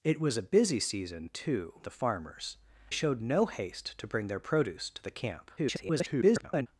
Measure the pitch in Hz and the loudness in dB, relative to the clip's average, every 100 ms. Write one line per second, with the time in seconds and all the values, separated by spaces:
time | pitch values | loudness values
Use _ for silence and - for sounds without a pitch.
0 | 156 151 156 117 92 196 220 120 - 101 | 2 2 2 0 4 4 6 2 0 -4
1 | 87 85 82 - - 120 82 - - - | -6 -8 -10 -6 -2 -2 -2 -10 -14 -2
2 | 123 98 80 - - - - - - - | -2 -2 -6 -12 -14 -14 -20 -20 -8 -2
3 | 156 123 113 156 220 - 92 - - - | 0 0 2 2 2 0 -6 -6 -12 -12
4 | 110 113 101 98 - 156 120 78 - - | -4 -2 -2 -4 2 2 2 -2 -12 -10
5 | 98 - 117 80 - - 143 - - 156 | -12 -6 -6 -6 -14 -4 -2 -2 -2 -2
6 | - 139 190 233 - 160 123 | 0 4 6 6 0 -2 -2